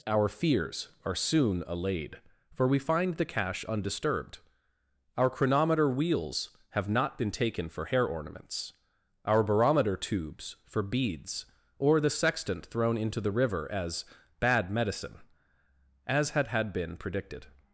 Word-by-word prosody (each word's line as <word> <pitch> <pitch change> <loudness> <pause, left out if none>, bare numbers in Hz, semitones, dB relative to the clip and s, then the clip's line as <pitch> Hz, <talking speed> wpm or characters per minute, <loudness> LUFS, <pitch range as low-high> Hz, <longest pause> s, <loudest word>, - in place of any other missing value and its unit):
Our 105 -1 +3
fears - - 0 0.2
are - - -2
soon 110 - +3
allayed, 85 -1 -4 0.3
for 130 - +1
we 140 +1 +4
find 165 +5 +1
the 170 - 0
cache 95 -9 -2
undisturbed. 105 -3 -2 0.8
Our 130 +1 +5
chronometer 145 +4 +4
wheels 135 - -1
have 105 -1 -2
not 120 +5 +1
been 110 -5 -1
taken 100 -7 -2
for 80 - -7
hair 125 -1 +2
ornaments, 80 -2 -7 0.5
our 110 +1 +5
barometer 110 -1 +4
tubes 85 -9 -5
for 110 - -2
beads, 100 - -3 0.3
or 150 +3 +5
the 150 0 +3
sextant 155 - 0
thrown 115 0 0
into 110 +1 -2
the 105 -2 -1
river 105 -9 0
as 85 -4 -3 0.3
"bad 120 -6 +3
medicine," 110 -4 -2 0.9
as 145 +2 +3
had 145 -2 +1
had 110 -4 -1
been 85 -2 -4
predicted. 75 - -7
110 Hz, 140 wpm, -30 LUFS, 95-135 Hz, 0.9 s, Our